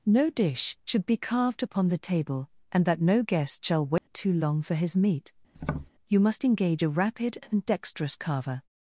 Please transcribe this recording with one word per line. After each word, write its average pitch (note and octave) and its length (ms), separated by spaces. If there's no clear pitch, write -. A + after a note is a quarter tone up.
No C4+ 260
dish D#3 520
should G3+ 220
be A#3 100
carved B3 460
upon F#3+ 280
the F3 80
table, D3+ 520
and F#3 140
that E3+ 160
no F#3+ 200
guest D#3+ 420
shall D#3 220
wait D3 300
too G3 180
long D#3 300
for E3+ 120
his E3 220
meat, F#3+ 380
you G3+ 100
must G#3+ 260
engage F3+ 380
a D#3+ 80
rapid A3 480
and G#3 160
dexterous - 500
carver. C3+ 460